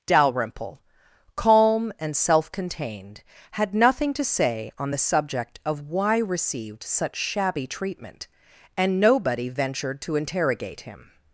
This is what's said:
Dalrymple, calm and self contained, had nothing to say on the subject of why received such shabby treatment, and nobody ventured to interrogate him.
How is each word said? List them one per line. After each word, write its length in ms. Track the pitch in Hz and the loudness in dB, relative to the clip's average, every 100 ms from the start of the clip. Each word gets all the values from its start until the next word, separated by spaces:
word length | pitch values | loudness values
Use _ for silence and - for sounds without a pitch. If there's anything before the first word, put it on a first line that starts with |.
| - | 4
Dalrymple, 720 | 170 143 123 113 - 107 - _ _ _ _ _ | 6 6 2 -4 -6 -12 -12 _ _ _ _ _
calm 580 | - 226 220 220 220 226 - | -2 6 6 6 2 -2 -6
and 180 | 156 147 | -6 -2
self 340 | - 160 156 | 4 4 2
contained, 720 | - 180 - 131 104 98 104 _ - _ | -8 -8 -6 -8 -8 -14 -20 _ -20 _
had 240 | - 208 | -4 -2
nothing 400 | 208 240 262 294 | 4 4 4 -2
to 100 | 277 | -2
say 460 | 277 - 139 113 110 - | -4 0 0 0 -8 -6
on 140 | 139 | -4
the 60 | 139 | -2
subject 640 | - 160 151 127 117 - 156 | 0 0 0 -6 -6 -8 -6
of 240 | 147 147 | -6 -4
why 300 | 175 202 226 | -2 0 0
received 640 | 214 180 - 123 110 110 | 0 -4 -4 -6 -8 -12
such 340 | - - 156 - | -8 -4 -4 -4
shabby 500 | - 208 190 160 131 | -6 -2 -2 -2 -6
treatment, 640 | - 196 - 101 - - _ _ _ _ - | -6 -8 -8 -16 -18 -20 _ _ _ _ -2
and 240 | 190 185 | 0 4
nobody 480 | 208 262 156 120 123 | 4 4 2 -2 -4
ventured 520 | 127 135 135 135 139 | -2 -4 -2 -6 -6
to 120 | - 151 | -4 -4
interrogate 680 | 151 180 156 117 101 - | -2 0 0 0 -6 -10
him. 300 | - 101 - _ _ | -14 -16 -20 _ _